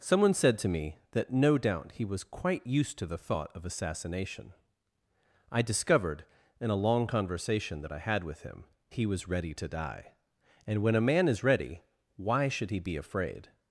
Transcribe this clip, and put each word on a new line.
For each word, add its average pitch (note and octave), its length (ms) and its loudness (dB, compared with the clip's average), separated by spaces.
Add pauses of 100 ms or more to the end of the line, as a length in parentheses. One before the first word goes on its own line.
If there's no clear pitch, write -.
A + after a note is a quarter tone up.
Someone G3 300 6
said B2 240 4
to - 100 -2
me D#2 300 -2 (140)
that - 200 -2
no C#3 280 4
doubt G2 340 -2
he A#2 120 -4
was G2 180 -4
quite - 420 -4
used C3+ 320 0
to - 80 -4
the E2 140 -6
thought D#2+ 360 -4
of E2+ 100 -12
assassination. F2+ 840 -6 (1000)
I A#2+ 100 2
discovered, G#2+ 640 2 (340)
in A#2 120 0
a G#2 40 4
long A2+ 300 4
conversation G2 800 -2
that D2+ 80 -10
I D2+ 80 -8
had G#2 240 -2
with D2+ 180 -10
him, - 240 -14 (260)
he A#2 140 -2
was G2 240 -2
ready F2 240 -2
to - 160 -8
die, D2 420 -8 (560)
and G#2+ 160 0
when A2+ 120 4
a A2 60 6
man D#3 280 4
is A2 120 0
ready E2+ 420 2 (340)
why B2 320 0
should A#2 200 -4
he G#2 100 -2
be F2 180 -4
afraid? D2 520 -6 (220)